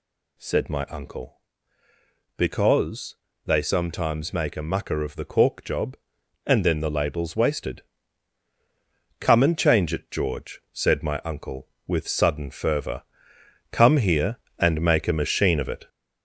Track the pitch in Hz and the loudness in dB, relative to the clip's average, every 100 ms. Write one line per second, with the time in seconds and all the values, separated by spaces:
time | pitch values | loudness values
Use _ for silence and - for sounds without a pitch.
0 | _ _ _ _ - 80 71 71 71 76 | _ _ _ _ -2 -2 0 -6 -4 -8
1 | 69 - 64 _ _ _ _ _ _ _ | -10 -10 -12 _ _ _ _ _ _ _
2 | _ _ _ - 87 - 104 139 80 110 | _ _ _ -4 -2 2 2 2 0 -6
3 | - - _ _ - 78 76 90 87 82 | -14 -18 _ _ -2 0 2 -2 -2 -2
4 | 82 78 78 87 78 - 76 92 - 78 | -4 -4 -4 -4 -4 -6 -4 -4 -2 -4
5 | 76 - 73 - 131 - - 76 120 - | -4 -6 -4 2 2 0 -6 -4 -4 -8
6 | _ _ _ _ - 120 85 78 78 76 | _ _ _ _ 0 2 4 2 0 -2
7 | 73 85 82 110 123 147 - 60 _ _ | -2 -2 -4 0 0 0 -8 -10 _ _
8 | _ _ _ _ _ _ _ _ _ _ | _ _ _ _ _ _ _ _ _ _
9 | _ _ 107 117 143 170 156 117 80 80 | _ _ 4 4 4 4 4 4 2 -4
10 | _ - 69 64 - - _ - 90 76 | _ -4 -4 -4 -10 -20 _ -2 0 0
11 | 78 73 82 76 - 67 - _ - 85 | 0 -4 -6 -8 -8 -10 -12 _ -4 -4
12 | - - 90 73 71 - 80 76 69 62 | -2 2 2 2 -8 -4 -2 -2 -4 -10
13 | _ _ _ - _ _ _ - 120 151 | _ _ _ -20 _ _ _ 4 6 6
14 | 101 78 85 120 _ - 87 78 85 80 | 2 2 0 -4 _ 0 0 2 2 2
15 | - 80 76 - 98 78 65 57 - _ | 2 -2 -2 0 2 2 -2 -8 -12 _
16 | _ _ | _ _